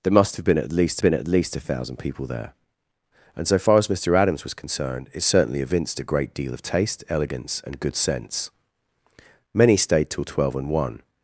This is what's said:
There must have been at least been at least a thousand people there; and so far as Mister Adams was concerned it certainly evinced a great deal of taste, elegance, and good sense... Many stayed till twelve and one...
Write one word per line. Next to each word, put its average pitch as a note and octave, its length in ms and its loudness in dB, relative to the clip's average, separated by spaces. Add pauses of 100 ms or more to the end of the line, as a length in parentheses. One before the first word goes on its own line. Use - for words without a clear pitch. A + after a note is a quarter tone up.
There F#2+ 100 2
must G2+ 240 6
have E2+ 80 -10
been F2 120 4
at D2 140 -2
least E2+ 300 0
been F2 120 4
at D#2 140 -2
least F2 300 0
a - 60 -6
thousand B1+ 360 -6
people C2+ 300 -8
there; A#1 260 -10 (800)
and E2+ 100 -6
so F#2+ 140 2
far G#2+ 180 6
as G#2+ 120 2
Mister F2+ 260 0
Adams F#2 300 2
was - 80 -10
concerned C2 600 -8
it - 80 -8
certainly C#2 400 2
evinced D2+ 380 -2
a C2+ 60 -8
great C#2+ 280 -2
deal C2 200 -6
of B1 100 -12
taste, - 460 -2
elegance, C#2+ 560 -4
and - 160 -10
good C#2+ 160 -4
sense... - 540 -4 (1040)
Many A2+ 220 8
stayed D#2 340 2
till - 140 -6
twelve C#2 320 -2
and C2+ 140 -6
one... C2+ 320 -4 (220)